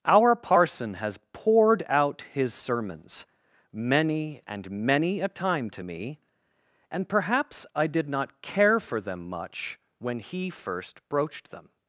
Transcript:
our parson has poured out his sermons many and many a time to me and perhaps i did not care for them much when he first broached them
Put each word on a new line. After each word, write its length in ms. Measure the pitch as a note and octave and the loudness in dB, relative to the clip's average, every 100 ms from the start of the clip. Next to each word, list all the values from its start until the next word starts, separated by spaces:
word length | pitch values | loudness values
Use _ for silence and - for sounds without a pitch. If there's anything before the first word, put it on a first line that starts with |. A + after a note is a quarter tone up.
our 300 | - G3 A#3+ | 6 6 6
parson 600 | A#3 - F3+ E3+ - A2+ | 4 4 4 4 0 -6
has 240 | F2+ G#2+ G2 _ | -4 -6 -6 _
poured 520 | - - A3+ A3 A3 - | -2 4 6 6 4 2
out 360 | C#3+ C#3+ - - | 2 2 -2 -8
his 200 | C#3 B2+ | -2 -2
sermons 720 | - - A#2+ G#2 D#2+ E2+ - - _ _ _ _ | -2 -2 -2 -2 -8 -14 -16 -18 _ _ _ _
many 720 | G#2+ A#2+ C#3 D#3+ D#3 D#3 C#3+ - | -6 0 2 2 -2 -6 -10 -12
and 220 | G2+ F#2+ | -10 -8
many 500 | G2+ A2+ C#3 E3+ G3 | -4 2 2 2 -2
a 60 | F#3+ | -6
time 420 | - F#3 E3+ A2+ | -4 -2 -2 -4
to 120 | - | -8
me 400 | F2+ E2+ A2+ D3+ _ _ _ _ _ _ _ | -10 -8 -10 -12 _ _ _ _ _ _ _
and 180 | F3 F#3+ | -8 0
perhaps 580 | G#3 E3 B3 D4 - - | -2 2 -2 -2 -10 -8
i 120 | C#3+ D#3 | -2 0
did 220 | D#3+ D3 | 0 -2
not 340 | C#3 C3+ _ | -4 -4 _
care 380 | - G3 G#3 A3+ | -8 2 4 4
for 220 | - A2+ | 0 -4
them 280 | F#2+ F2+ F2 | -4 -8 -6
much 500 | F2 F2+ - - - _ _ | -8 -8 -10 -12 -14 _ _
when 200 | A#2+ A#2+ | -6 -6
he 320 | - F#3 F#3 | -8 -6 -6
first 580 | - - F2+ - - _ | -8 -8 -6 -8 -20 _
broached 420 | C#3+ D#3 - - | -2 -2 -8 -16
them 200 | - D2+ _ | -18 -18 _